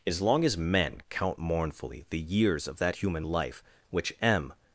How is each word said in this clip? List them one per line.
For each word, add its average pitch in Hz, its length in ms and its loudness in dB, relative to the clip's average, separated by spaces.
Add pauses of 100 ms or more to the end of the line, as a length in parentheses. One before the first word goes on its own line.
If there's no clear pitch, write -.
As 85 120 -2
long 120 240 4
as 120 140 2
men 82 520 0
count - 280 -2
mournfully 82 720 -2
the 82 100 -2
years 87 480 0
of 71 120 -10
that - 160 0
human 85 320 -2
life 78 420 -4 (260)
which - 320 -2
M. 95 300 2 (240)